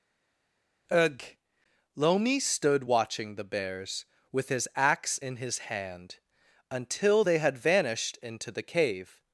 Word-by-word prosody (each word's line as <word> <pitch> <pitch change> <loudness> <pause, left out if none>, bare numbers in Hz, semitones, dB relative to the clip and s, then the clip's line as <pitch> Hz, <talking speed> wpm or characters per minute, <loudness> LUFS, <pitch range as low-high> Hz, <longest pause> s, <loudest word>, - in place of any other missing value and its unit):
Ugh 165 -7 +3 0.7
lomi 200 - +3
stood 145 - +2
watching 110 -3 0
the 105 - -8
bears, 95 -1 -6 0.3
with 135 0 -2
his 125 -3 -1
axe 145 +4 +3
in 130 -1 -8
his 125 -1 -4
hand, 95 -4 -9 0.5
until 205 - +2
they 175 -6 +4
had 135 -4 +1
vanished 160 - +2
into 115 -2 -10
the - - -6
cave. 95 -1 -2
130 Hz, 120 wpm, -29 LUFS, 110-160 Hz, 0.7 s, they